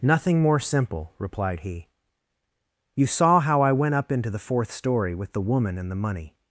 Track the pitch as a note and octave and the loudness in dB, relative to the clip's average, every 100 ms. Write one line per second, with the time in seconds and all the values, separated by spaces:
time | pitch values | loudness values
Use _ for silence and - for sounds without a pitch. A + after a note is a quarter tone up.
0 | B2+ D#3+ F#3 E3 D#3 D3 - C#3+ B2+ E2 | 4 2 4 4 4 2 2 0 0 -4
1 | D#2+ _ G2 - F#2+ E2+ F#2 E2+ - _ | -8 _ -8 -4 -4 -4 -8 -10 -14 _
2 | _ _ _ _ _ _ _ _ _ - | _ _ _ _ _ _ _ _ _ -2
3 | C3+ - E3+ F3 D3+ D3 C#3 C3+ D3 C#3+ | 0 2 4 4 4 2 4 2 2 0
4 | - C3 A2+ G2+ - B2 A2+ - B2+ A#2+ | -2 -2 -2 -6 -2 -2 -2 -6 -2 0
5 | F#2+ F2 G2+ G#2+ G2 C3 G#2 F#2 F2+ F#2+ | -2 -4 -6 -4 0 0 0 -4 -6 -4
6 | G#2+ F2+ D2+ _ _ | -4 -6 -10 _ _